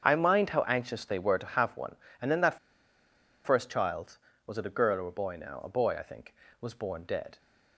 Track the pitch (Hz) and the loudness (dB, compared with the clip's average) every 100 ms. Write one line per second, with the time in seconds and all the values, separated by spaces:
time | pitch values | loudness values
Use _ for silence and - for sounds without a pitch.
0 | 139 151 170 202 202 156 - 123 120 113 | 4 4 4 4 4 0 2 0 -2 -8
1 | - 95 101 92 - - 117 - 64 - | -4 -2 2 2 0 0 0 -2 -10 -10
2 | - - 131 160 170 - _ _ _ _ | -20 -8 -2 2 2 0 _ _ _ _
3 | _ _ _ _ - 127 - 127 95 82 | _ _ _ _ 2 2 2 0 0 -2
4 | 85 - _ _ - 107 101 95 113 95 | -10 -18 _ _ -8 -6 -6 2 2 2
5 | 90 90 98 87 76 69 92 120 113 80 | -2 -4 -6 -6 -10 -10 -4 0 0 -2
6 | - 57 - _ - _ 120 - 101 85 | -8 -14 -16 _ -20 _ -12 -8 -8 -6
7 | 85 92 71 - _ _ _ | -4 -6 -6 -16 _ _ _